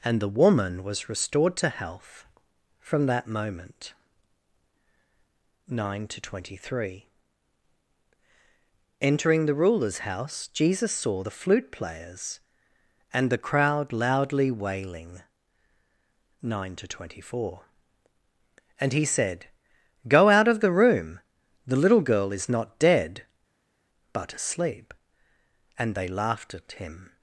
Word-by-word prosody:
And 120 Hz, -1 st, 0 dB
the 105 Hz, -1 st, -3 dB
woman 100 Hz, -, +4 dB
was 100 Hz, +2 st, -6 dB
restored 150 Hz, -, +1 dB
to -, -, +1 dB
health -, -, -12 dB, 0.5 s
from 150 Hz, -3 st, -1 dB
that 125 Hz, -2 st, -1 dB
moment. 105 Hz, -5 st, -9 dB, 1.7 s
Nine 105 Hz, -3 st, -5 dB
to -, -, -10 dB
twenty 95 Hz, 0 st, -13 dB
three 100 Hz, -7 st, -7 dB, 1.9 s
Entering 155 Hz, +3 st, +3 dB
the 150 Hz, -, +2 dB
Ruler's 175 Hz, -, +2 dB
house, 120 Hz, +9 st, -7 dB
Jesus 190 Hz, +7 st, +1 dB
saw 95 Hz, -1 st, -2 dB
the -, -, -8 dB
flute 205 Hz, +6 st, +1 dB
players 85 Hz, +2 st, -10 dB, 0.7 s
and 125 Hz, 0 st, +1 dB
the 125 Hz, -, +1 dB
crowd 145 Hz, -1 st, +1 dB
loudly 135 Hz, +3 st, +1 dB
wailing, 95 Hz, -5 st, -8 dB, 1.2 s
nine 95 Hz, -6 st, -6 dB
to -, -, -13 dB
twenty -, -, -14 dB
four -, -, -7 dB, 1.2 s
and 135 Hz, -1 st, 0 dB
He 150 Hz, +1 st, +2 dB
said, 95 Hz, -, -1 dB, 0.6 s
"Go 150 Hz, -, +8 dB
out 210 Hz, +2 st, +8 dB
of 235 Hz, -2 st, +4 dB
the 210 Hz, -3 st, +4 dB
room; 175 Hz, -, +4 dB, 0.5 s
the 130 Hz, +3 st, +1 dB
little 220 Hz, +4 st, +7 dB
girl 100 Hz, -7 st, +1 dB
is 95 Hz, +2 st, -5 dB
not 115 Hz, -1 st, -3 dB
dead, 170 Hz, +3 st, +3 dB, 0.9 s
but -, -, -7 dB
asleep." -, -, -4 dB, 0.9 s
And 115 Hz, -2 st, -2 dB
they 95 Hz, -2 st, -5 dB
laughed 105 Hz, +4 st, -4 dB
at -, -, -16 dB
Him. 85 Hz, +3 st, -15 dB
115 Hz, 115 wpm, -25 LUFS, 95-150 Hz, 1.9 s, Go